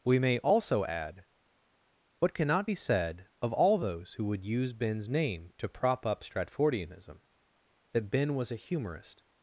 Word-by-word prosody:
We 125 +1 +6
may 130 -1 +4
also 205 - +4
add, 85 +3 -6 0.9
what 175 +2 +3
cannot 170 +6 +2
be 215 - 0
said 90 - -1
of 120 -1 -1
all 210 +3 +6
those 90 - -5
who 110 - -4
would 105 -2 -3
use 125 +4 -1
Ben's 110 -2 -3
name 110 - -1
to - - -4
prop 130 -1 0
up 105 -2 -1
Stratfordianism, 105 - -2 0.7
that 110 -4 0
Ben 140 +4 +2
was 125 -2 -2
a 120 - -4
humorist. 110 - -7
115 Hz, 160 wpm, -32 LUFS, 95-140 Hz, 0.9 s, We